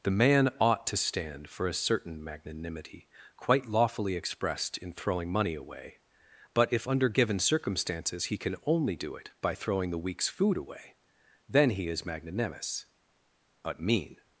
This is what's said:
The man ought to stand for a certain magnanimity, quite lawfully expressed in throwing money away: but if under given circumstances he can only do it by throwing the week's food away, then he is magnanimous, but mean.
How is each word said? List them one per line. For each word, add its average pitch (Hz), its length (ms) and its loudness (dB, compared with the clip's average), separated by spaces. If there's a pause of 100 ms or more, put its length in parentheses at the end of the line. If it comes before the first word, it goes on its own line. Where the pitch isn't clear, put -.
The 98 80 2
man 131 380 6 (100)
ought 113 280 4
to 101 100 -2
stand 78 500 -6
for - 200 -2
a 85 60 0
certain 82 500 -2
magnanimity, 78 840 -10 (300)
quite 131 300 2
lawfully 107 480 2
expressed - 640 -4
in 90 140 -8
throwing 87 380 -2
money 98 220 2
away: 67 460 -12 (560)
but 117 180 4
if 117 140 -2
under 131 200 2
given 107 300 4
circumstances 90 880 -2
he 104 120 -2
can 92 180 -4 (100)
only 147 300 2
do 76 200 -6
it - 140 -16 (120)
by 87 120 2
throwing 95 380 0
the 85 80 -2
week's 90 280 -4
food 202 300 2
away, - 380 -10 (520)
then 131 240 6
he 95 160 -2
is 82 180 -4
magnanimous, 82 800 -6 (760)
but 80 180 -6
mean. 92 380 0 (240)